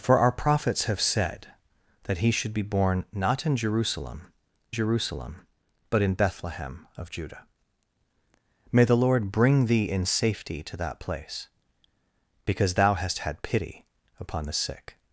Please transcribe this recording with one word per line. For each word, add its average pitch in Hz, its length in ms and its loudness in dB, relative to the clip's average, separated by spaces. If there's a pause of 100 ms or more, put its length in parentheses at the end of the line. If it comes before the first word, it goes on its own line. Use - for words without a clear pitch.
For 127 160 6
our 120 140 4
prophets - 540 0
have 104 140 -2
said - 500 -2 (560)
that 95 120 -2
he 113 140 2
should 110 240 -4
be 107 80 -2
born 95 500 0
not 107 320 -2
in 151 100 2
Jerusalem 107 800 -4 (380)
Jerusalem, 104 760 -4 (440)
but 104 100 4
in 95 140 2
Bethlehem 85 720 -4 (100)
of - 140 -10
Judah. - 320 -12 (1300)
May 120 120 8
the 120 140 6
Lord 123 320 2
bring 127 380 4
thee 110 200 4
in 92 180 0
safety 95 580 -2
to - 140 -12
that 82 220 -6
place, - 500 -8 (960)
because 95 280 2
thou 101 220 4
hast 87 240 -4
had - 240 -8
pity - 420 -4 (340)
upon 80 260 -6
the 76 60 -6
sick." - 460 -8 (140)